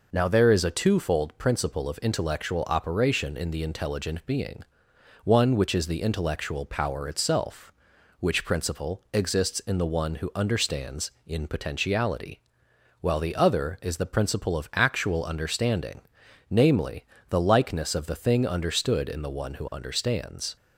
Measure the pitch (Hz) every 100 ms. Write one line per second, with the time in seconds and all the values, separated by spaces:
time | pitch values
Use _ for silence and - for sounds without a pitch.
0 | _ 90 90 113 117 101 85 - 190 196
1 | - 82 78 _ 127 120 80 - 69 73
2 | 113 107 80 76 - 87 - 80 - 87
3 | 131 - 76 69 85 80 80 78 76 71
4 | 80 80 - 135 90 - - _ _ _
5 | - - - 117 123 120 95 92 80 82
6 | 110 104 82 76 - 73 69 - 73 69
7 | 71 - - 160 - - - _ _ _
8 | _ _ 87 - - 85 - 87 76 92
9 | _ 107 92 98 92 - - 95 82 82
10 | 78 78 - - 101 90 - 73 67 71
11 | - _ - 80 73 - 76 71 92 101
12 | 117 73 - - _ _ _ _ _ _
13 | 85 80 82 - 175 95 71 90 92 85
14 | 92 - 104 101 - 82 - - 127 -
15 | 104 82 82 82 80 - 117 107 53 -
16 | _ _ - - _ 101 151 120 65 -
17 | _ - _ 90 90 117 135 82 76 82
18 | 78 73 120 120 123 87 82 - - 92
19 | 69 76 73 69 67 69 - 69 62 -
20 | 120 107 50 50 - - _